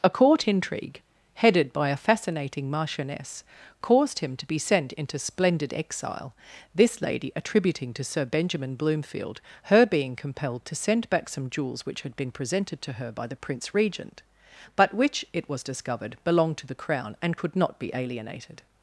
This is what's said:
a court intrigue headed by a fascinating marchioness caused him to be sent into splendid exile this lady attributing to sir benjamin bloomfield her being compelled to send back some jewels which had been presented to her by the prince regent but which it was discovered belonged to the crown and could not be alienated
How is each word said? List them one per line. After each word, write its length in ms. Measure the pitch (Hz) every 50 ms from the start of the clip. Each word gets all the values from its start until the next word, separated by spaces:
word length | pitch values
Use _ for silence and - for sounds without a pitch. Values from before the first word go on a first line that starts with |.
| -
a 60 | 180
court 380 | - - 254 277 320 311 -
intrigue 560 | 220 202 190 175 - - - - - - - _ _ _ _ _ _ _
headed 360 | - - 226 180 175 139 131
by 180 | - 143 147 139
a 80 | 139
fascinating 720 | 139 - - 226 214 - - 147 147 139 135 - 147 135 135
marchioness 720 | 147 156 160 151 - - 139 135 147 - 139 - - - - _ - - - - _ _
caused 360 | - - 240 262 294 269 -
him 180 | - 165 131 131
to 100 | - -
be 100 | - 156
sent 360 | 151 - - 208 180 147 127 -
into 260 | - 147 - - 139
splendid 560 | - - _ - 185 180 175 151 147 135 -
exile 580 | - 160 _ - - - - - - - 131 - _ - - - - - _ _
this 300 | - 226 233 - - -
lady 280 | - - 123 143 131 -
attributing 580 | 139 - - - 214 180 185 151 - 135 123 110
to 100 | - -
sir 220 | - - 165 139
benjamin 480 | 120 - 156 165 180 - 156 135 131 131
bloomfield 680 | 120 151 156 156 151 147 - - - 95 - 110 - _ - - - _
her 200 | - 196 220 240
being 300 | 208 185 151 135 131 123
compelled 500 | - - 143 135 - 151 131 120 120 _
to 100 | - 156
send 320 | - - - 214 233 226 -
back 180 | 196 170 - -
some 220 | - 147 135 127
jewels 340 | - 151 139 127 120 120 -
which 160 | 139 135 -
had 140 | - 139 -
been 160 | - 139 127
presented 500 | - - 139 117 175 196 196 - 170 -
to 120 | - - 123
her 180 | 101 127 117
by 160 | 107 120 117
the 80 | 117 135
prince 400 | _ - - 139 120 - - -
regent 480 | 202 214 208 170 - - - _ - _ _ _ _ _ _ - - - - _
but 160 | - 196 -
which 320 | - 208 269 285 - - - _ -
it 140 | 170 -
was 140 | - 143 127
discovered 560 | - - 131 - - - 120 113 110 107 - _ _
belonged 340 | 170 170 170 160 160 151
to 100 | - -
the 60 | 123 135
crown 420 | - - - 156 131 107 - - _
and 160 | - 170 165
could 220 | - - 165 -
not 200 | 185 175 - -
be 140 | _ - - -
alienated 680 | 127 127 123 123 117 110 - - 131 - - 160 - _ _ _ _